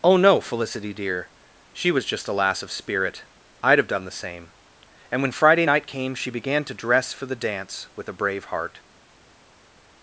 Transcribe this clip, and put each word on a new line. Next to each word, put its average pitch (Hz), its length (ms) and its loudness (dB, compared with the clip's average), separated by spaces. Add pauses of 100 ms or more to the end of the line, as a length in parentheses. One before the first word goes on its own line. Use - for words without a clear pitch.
"Oh, 185 140 8
no, 180 240 8
Felicity 107 520 -6
dear, 95 360 -6 (420)
she - 200 -2
was 135 140 0
just - 220 -6
a 110 60 -2
lass 98 300 2
of 98 80 -14
spirit. 95 540 -4 (380)
I'd 135 140 6
have 123 100 0
done 95 180 -4
the 90 60 -10
same. 87 400 -12 (600)
And 127 100 0
when 135 100 0
Friday 165 340 4
night 151 240 2
came 131 280 -6
she 123 160 -8
began 135 340 -2
to 123 100 -10
dress 120 380 0
for - 140 -8
the 127 80 -4
dance 107 600 -8
with 104 140 -10
a 101 40 -10
brave 98 320 -2
heart. 85 360 -6 (1200)